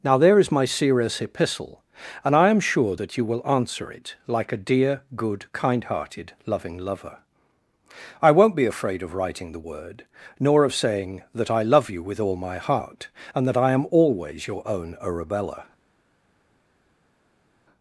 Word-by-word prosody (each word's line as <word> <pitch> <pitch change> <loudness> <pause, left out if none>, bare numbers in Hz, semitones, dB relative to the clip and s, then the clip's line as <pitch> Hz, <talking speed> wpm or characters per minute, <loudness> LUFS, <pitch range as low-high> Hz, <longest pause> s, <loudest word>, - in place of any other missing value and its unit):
Now 135 -1 +4
there 185 +7 +8
is 190 - +3
my 140 -3 +3
serious 125 -4 +1
epistle, - - -4 0.4
and 140 +1 +3
I 175 +5 +8
am 215 -1 +4
sure 100 - +1
that - - -9
you 120 - 0
will 115 +2 -4
answer 135 -4 -2
it - - -14
like - - -3
a 95 - -7
dear, 135 +3 +1
good, 110 -4 -6
kind 125 -4 -1
hearted, - - -8
loving 85 +1 -6
lover. 95 0 -9 1.0
I 155 -2 +9
won't 205 +5 +6
be 135 - +2
afraid 95 -1 -4
of 90 -2 -10
writing 90 -2 -6
the 85 0 -14
word, 85 - -14 0.3
nor 145 +2 +5
of 135 -2 0
saying 95 -3 -2
that 115 -1 -4
I 115 -1 +1
love 145 +3 +5
you 90 -5 -9
with 100 +3 -9
all 100 -3 -1
my 90 0 -8
heart, - - -4 0.2
and 130 -2 0
that 130 -1 0
I 130 +1 +4
am 130 +2 +1
always 160 - +2
your - - -9
own 85 -5 -6
ARABELLA. 90 +3 -6
115 Hz, 170 wpm, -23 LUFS, 95-140 Hz, 1.0 s, I